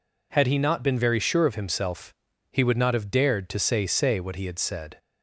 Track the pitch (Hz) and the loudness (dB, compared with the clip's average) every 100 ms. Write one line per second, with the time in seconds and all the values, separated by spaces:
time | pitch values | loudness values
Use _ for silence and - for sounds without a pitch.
0 | _ _ _ 147 127 139 147 165 127 127 | _ _ _ 2 2 2 2 2 0 2
1 | 120 117 - 170 156 110 98 - 95 87 | 2 2 0 2 2 0 -4 -2 -4 -4
2 | - _ _ _ _ - 123 120 123 117 | -14 _ _ _ _ 0 2 2 2 0
3 | 104 127 143 107 92 104 - 113 98 - | 0 0 2 0 -4 -4 0 0 0 0
4 | 139 101 90 87 92 87 - 90 78 - | 0 0 -4 -6 -6 -6 -6 -6 -10 -16
5 | _ _ | _ _